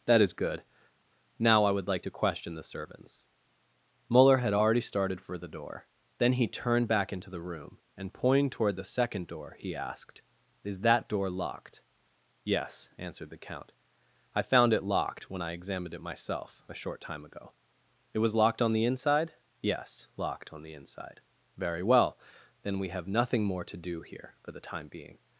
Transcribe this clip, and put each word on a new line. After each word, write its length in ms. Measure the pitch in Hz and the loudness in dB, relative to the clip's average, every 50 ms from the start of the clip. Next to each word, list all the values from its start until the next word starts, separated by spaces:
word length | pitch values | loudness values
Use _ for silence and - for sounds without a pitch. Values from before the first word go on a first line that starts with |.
| _ | _
"That 160 | - 117 113 | 6 6 6
is 120 | 104 92 - | 6 4 2
good. 300 | - 95 85 80 - - _ _ _ _ _ _ _ _ _ _ _ _ _ _ - | -2 -2 -2 -2 -6 -10 _ _ _ _ _ _ _ _ _ _ _ _ _ _ 2
Now 260 | 113 117 113 110 107 | 4 6 6 6 6
I 60 | 101 | 4
would 180 | 98 101 90 101 | 2 0 0 -2
like 140 | 95 90 | -4 -2
to 80 | - 95 | -4 -8
question 440 | - - - 98 87 - - 92 82 | -4 0 0 0 0 -2 -8 -8 -8
the 80 | 80 | -8
servants." 640 | 78 - - 78 76 - - - - - - - - _ _ _ _ _ _ _ _ _ _ _ _ _ _ _ _ _ | -10 -10 -10 -10 -10 -10 -12 -20 -18 -20 -20 -20 -20 _ _ _ _ _ _ _ _ _ _ _ _ _ _ _ _ _
Muller 300 | 117 123 131 135 135 127 | 8 8 10 10 8 6
had 140 | 123 110 | 4 0
already 280 | 101 101 107 110 117 120 | 2 4 4 4 4 2
started 400 | 113 - - 101 98 95 95 82 | 0 0 -2 -2 -2 -2 -4 -6
for 180 | - - 90 85 | -6 -10 -8 -8
the 100 | 87 80 | -8 -10
door, 380 | 82 80 73 73 - - - _ _ _ _ _ _ _ | -10 -12 -10 -10 -12 -14 -14 _ _ _ _ _ _ _
then 160 | 123 123 127 | 2 2 4
he 120 | 127 123 | 4 0
turned 420 | - - - - 123 120 120 120 107 | 0 -2 -4 0 2 2 2 4 2
back 240 | 113 104 95 - | 2 0 0 -2
into 180 | 101 92 - 87 | -6 -8 -8 -8
the 100 | 92 87 | -10 -8
room 380 | 85 90 85 78 71 - - _ _ _ _ | -6 -8 -8 -8 -10 -14 -18 _ _ _ _
and 160 | - 95 95 | -10 -10 -10
pointing 380 | - - - 127 135 139 143 135 | -6 0 2 4 4 4 4 0
toward 260 | - - 113 104 95 | 0 0 0 0 0
the 80 | 87 92 | -2 -8
second 420 | - - - 120 117 - 95 90 | -6 -2 -2 -2 0 -2 -6 -6
door 300 | - 87 78 73 69 - - | -6 -8 -10 -10 -12 -14 -8
he 160 | - 95 82 | -8 -6 -6
asked: 460 | 71 69 64 64 - - - _ - _ _ _ _ _ _ _ _ | -6 -6 -8 -10 -12 -16 -20 _ -20 _ _ _ _ _ _ _ _
"Is 180 | _ 104 101 92 | _ -8 -6 2
that 280 | 101 117 120 117 - - | 4 4 4 4 2 -2
door 220 | 107 98 98 95 | -2 -2 -2 -2
locked?" 500 | 90 90 87 69 - - _ - - - _ _ _ _ _ _ _ _ _ _ _ _ _ | -2 -2 -4 -4 -6 -10 _ -20 -20 -20 _ _ _ _ _ _ _ _ _ _ _ _ _
"Yes," 460 | 104 98 82 69 - - - - - _ - | 0 0 0 0 -4 -10 -14 -14 -16 _ -10
answered 320 | 92 87 85 - 82 76 | -10 -10 -8 -10 -12 -12
the 80 | 82 80 | -12 -16
Count. 340 | - - 85 73 - - _ _ _ _ _ _ _ _ _ _ _ _ _ | -12 -12 -12 -12 -12 -16 _ _ _ _ _ _ _ _ _ _ _ _ _
"I 80 | 104 | -4
found 320 | 104 - 131 127 123 120 110 | 0 4 6 6 8 8 6
it 100 | 95 85 | 2 2
locked 460 | 98 101 90 78 - - - - - | 0 0 0 0 -2 -6 -10 -12 -10
when 100 | 95 92 | -6 -6
I 120 | 85 82 | -4 -4
examined 420 | 85 87 90 95 98 92 90 85 85 | -6 -6 -6 -4 -4 -4 -4 -6 -8
it 80 | 80 | -8
myself 600 | 80 85 73 - - - 95 71 - - - - _ - | -8 -10 -10 -8 -6 -6 -6 -6 -6 -10 -18 -20 _ -14
a 60 | 87 | -14
short 260 | - - 95 78 - | -8 -8 -8 -8 -8
time 240 | - - 80 76 73 | -8 -10 -10 -10 -10
ago." 280 | 73 - - - - _ _ _ _ _ _ _ _ _ _ _ _ | -14 -16 -18 -18 -18 _ _ _ _ _ _ _ _ _ _ _ _
"It 60 | - 110 | 0 2
was 160 | 110 113 104 | 2 2 4
locked 260 | 110 107 113 110 - | 4 4 4 4 2
on 120 | 120 113 | 2 4
the 120 | 113 110 110 | 4 4 2
inside?" 480 | 120 131 127 - 147 147 151 165 165 - _ _ _ _ _ | 2 0 0 2 2 2 2 0 -2 -8 _ _ _ _ _
"Yes, 460 | - 104 90 71 - - - - - _ _ - | -2 -2 -2 -2 -6 -12 -14 -14 -16 _ _ -4
locked 340 | 90 78 71 - - - | -4 -4 -4 -8 -12 -14
on 100 | - 76 | -14 -14
the 120 | 78 78 78 | -12 -12 -14
inside." 480 | 73 71 - - - - - - - _ _ _ _ _ _ _ | -14 -16 -16 -14 -14 -14 -14 -16 -20 _ _ _ _ _ _ _
"Very 260 | - 95 87 85 85 | -4 -2 -2 -2 -2
well. 360 | 92 107 127 123 98 76 - _ - - - - - _ _ _ | 2 6 6 6 6 4 0 _ -20 -20 -20 -20 -20 _ _ _
Then 160 | _ 101 98 95 | _ -4 -2 -2
we 120 | 98 90 | -2 -2
have 160 | 92 92 85 | -4 -6 -4
nothing 380 | 95 98 113 123 - - 113 104 | 0 0 0 2 2 0 0 0
more 200 | 101 92 90 87 | 0 -2 -2 -6
to 120 | - - 90 | -8 -10 -8
do 240 | 82 90 85 82 | -6 -6 -6 -6
here 320 | - - - - - - _ _ | -8 -12 -14 -14 -14 -16 _ _
for 100 | _ - | _ -14
the 80 | 80 - | -14 -12
time 280 | - - - 82 76 78 | -12 -10 -10 -10 -10 -10
being. 320 | - 82 73 76 - _ _ _ _ | -12 -14 -14 -14 -18 _ _ _ _